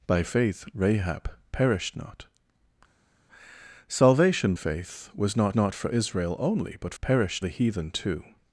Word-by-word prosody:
By 85 Hz, -1 st, +3 dB
faith 110 Hz, -3 st, 0 dB
Rahab 95 Hz, -4 st, -1 dB, 0.2 s
perished 120 Hz, -9 st, +1 dB
not. -, -, -14 dB, 1.6 s
Salvation 130 Hz, -, +5 dB
faith 85 Hz, +2 st, -6 dB
was 100 Hz, +1 st, -2 dB
not 105 Hz, -2 st, +2 dB
not 100 Hz, -3 st, +2 dB
for -, -, -5 dB
Israel 100 Hz, -7 st, -1 dB
only -, -, -2 dB
but 90 Hz, 0 st, -8 dB
perished 110 Hz, -8 st, +1 dB
the 95 Hz, -, -3 dB
heathen 90 Hz, -2 st, -2 dB
too. -, -, -4 dB
100 Hz, 125 wpm, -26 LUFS, 90-115 Hz, 1.6 s, Salvation